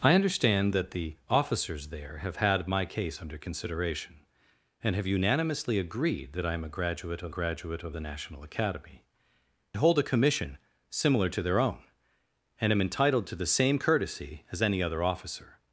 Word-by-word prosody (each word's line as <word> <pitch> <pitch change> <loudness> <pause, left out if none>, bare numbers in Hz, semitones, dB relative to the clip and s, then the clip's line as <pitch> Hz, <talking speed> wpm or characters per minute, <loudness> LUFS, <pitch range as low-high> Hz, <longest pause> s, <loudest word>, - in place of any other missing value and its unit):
I 175 - +9
understand 120 - +4
that 95 -1 0
the 85 -3 -5
officers 75 -2 +1
there 75 0 -10
have 95 +2 -6
had 95 -4 +3
my 95 0 +1
case - - -5
under 75 -1 -9
consideration, 85 +2 -4 0.7
and - - +1
have 100 0 -2
unanimously 120 +7 +1
agreed 95 - -2
that 90 0 -3
I 85 0 0
am 80 - -5
a 80 - -8
graduate 85 0 -4
of 85 -3 -8
graduate 85 0 -4
of 85 -1 -9
the 80 - -6
national 75 0 -9
Academy, 75 - -5 0.7
hold 165 +1 +5
a - - +4
commission 130 - +2 0.3
similar 120 -11 +3
to - - -3
their - - +2
own, - - 0 0.8
and 110 -1 +4
am 100 - +3
entitled 120 +4 +2
to - - -7
the 90 - -4
same 130 - +5
courtesy 80 - 0
as - - -6
any 100 -4 +3
other 85 -1 -1
officer. 90 -1 -4
90 Hz, 170 wpm, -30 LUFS, 80-110 Hz, 0.8 s, I